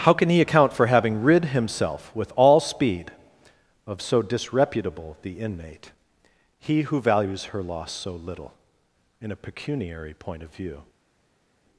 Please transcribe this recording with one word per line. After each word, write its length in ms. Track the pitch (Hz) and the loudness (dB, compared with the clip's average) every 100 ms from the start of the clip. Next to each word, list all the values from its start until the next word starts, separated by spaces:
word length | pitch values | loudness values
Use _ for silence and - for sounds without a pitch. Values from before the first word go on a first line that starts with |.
How 120 | 165 | 6
can 160 | 170 170 | 4 4
he 120 | 175 | 4
account 320 | 156 160 135 | 4 4 4
for 140 | - 120 | 4 4
having 360 | 123 110 110 | 4 2 0
rid 220 | 123 175 | 4 4
himself 680 | 160 131 110 - 90 73 - | 2 -2 -2 -2 -4 -4 -10
with 180 | 110 98 | -8 -6
all 280 | - 131 156 | 4 6 6
speed, 500 | - - 135 87 85 - _ _ _ _ _ _ - | 4 -2 -2 -2 -8 -20 _ _ _ _ _ _ -14
of 140 | 95 | -12
so 220 | - 123 | 0 0
disreputable 960 | 101 117 - 123 143 117 95 82 80 78 | 0 -6 -2 0 2 0 -6 -8 -16 -14
the 120 | 98 | -14
inmate 600 | 90 110 90 80 - - _ _ _ _ _ _ _ | -10 -10 -10 -14 -18 -20 _ _ _ _ _ _ _
he 240 | - 156 | -4 -2
who 180 | 143 147 | 0 0
values 420 | 113 107 101 95 - | 2 2 2 -6 -8
her 160 | 104 | -8
loss 300 | 90 85 80 | -6 -8 -10
so 220 | - 98 | -10 -10
little 400 | 87 85 82 73 _ _ _ _ _ _ _ | -10 -12 -12 -14 _ _ _ _ _ _ _
"in 100 | 110 | -12
a 60 | 98 | -12
pecuniary 760 | - - - 147 90 82 78 | -12 -12 -8 -6 -6 -10 -14
point 280 | 78 - 80 | -12 -12 -12
of 120 | 80 | -14
view?" 300 | - 92 71 - _ _ _ _ _ _ _ _ | -12 -12 -12 -20 _ _ _ _ _ _ _ _